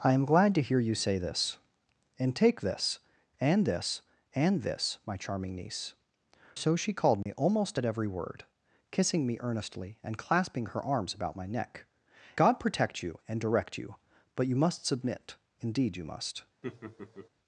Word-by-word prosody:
I 130 - +7
am 135 +1 +4
glad 180 +8 +7
to 155 - +4
hear 130 +1 +3
you 115 -2 +1
say 100 -2 +1
this: 90 - -1 0.6
and 130 0 0
take 230 +2 +5
this, - - 0 0.4
and 175 +10 +4
this, 85 - -1 0.3
and 170 +5 +3
this, - - -1
my 100 - -5
charming 95 -1 -6
Niece! 90 - -7 0.6
(so 160 +2 +2
she 210 +5 -1
called 155 - +4
me 100 0 -6
almost 200 -3 +1
at 130 - 0
every 110 -2 -1
word, 90 -3 -8 0.5
kissing 180 -6 +2
me 120 -2 -1
earnestly, 110 -4 -6
and 110 0 -6
clasping 165 -7 +1
her - - -5
arms - - -1
about - - -5
my 95 0 -8
neck:) 120 +5 -6 0.5
God - - +6
protect - - 0
you, 85 -2 -7
and 115 +1 -3
direct 110 0 0
you! - - -10 0.4
But 125 - +1
you 130 - +1
must 165 +6 +2
submit: 125 -4 -3 0.2
indeed 115 -3 -1
you 90 - -8
must. 75 - -7
125 Hz, 170 wpm, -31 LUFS, 105-160 Hz, 0.6 s, I